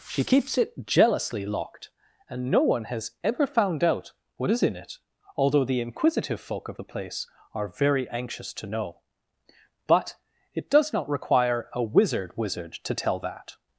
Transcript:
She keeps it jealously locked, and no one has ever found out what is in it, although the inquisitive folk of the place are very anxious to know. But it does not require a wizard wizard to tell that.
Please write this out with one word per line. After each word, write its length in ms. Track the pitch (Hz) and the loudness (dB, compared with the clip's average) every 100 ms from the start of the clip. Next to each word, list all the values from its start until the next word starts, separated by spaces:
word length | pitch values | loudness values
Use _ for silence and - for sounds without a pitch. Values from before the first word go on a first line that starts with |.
| - | -4
She 140 | - | -4
keeps 360 | - 269 - - | 4 2 2 -2
it 300 | - - 110 | -2 -4 0
jealously 580 | 156 233 160 - 104 | 4 4 4 -2 -4
locked, 440 | 98 101 82 - - _ _ _ _ | -2 -4 -4 -10 -20 _ _ _ _
and 200 | 127 127 | -6 0
no 140 | 196 | 2
one 220 | 302 127 | 4 0
has 320 | 110 120 - _ | -2 -6 -8 _
ever 240 | 190 247 | -4 0
found 380 | 285 - 202 156 | 0 2 0 2
out 300 | 170 107 - _ _ _ | 0 0 -6 _ _ _
what 120 | 131 | -2
is 140 | 240 | 2
in 140 | 147 90 | 0 -2
it, 220 | - - _ _ - | -12 -18 _ _ -14
although 300 | - 139 143 | 0 2 4
the 160 | 127 127 | 2 0
inquisitive 580 | 120 - 320 285 - 107 | -2 0 2 2 -4 -6
folk 300 | - 101 - | -4 -6 -6
of 100 | 104 | -10
the 80 | |
place 420 | 101 107 95 - - _ - | -8 -8 -8 -10 -12 _ -12
are 140 | 110 101 | -6 -6
very 380 | - 143 139 127 | 0 2 2 -2
anxious 420 | 120 123 - - | -6 -6 -10 -12
to 140 | - | -10
know. 380 | 98 110 92 - _ _ _ _ _ _ _ _ - | -6 -4 -6 -10 _ _ _ _ _ _ _ _ 2
But 300 | 175 - - _ _ _ | 2 2 -18 _ _ _
it 160 | - - | -10 2
does 220 | 285 - | 2 4
not 160 | 202 139 | -4 -2
require 640 | 143 - 131 123 120 - | -4 2 4 4 0 -2
a 100 | 123 | -4
wizard 560 | 113 139 196 117 92 - | 4 4 4 0 -4 -4
wizard 360 | 107 - 85 - | -4 -4 -8 -12
to 100 | - | -6
tell 280 | - 110 92 | -2 -2 -2
that. 340 | 92 95 - - _ | -4 -8 -18 -20 _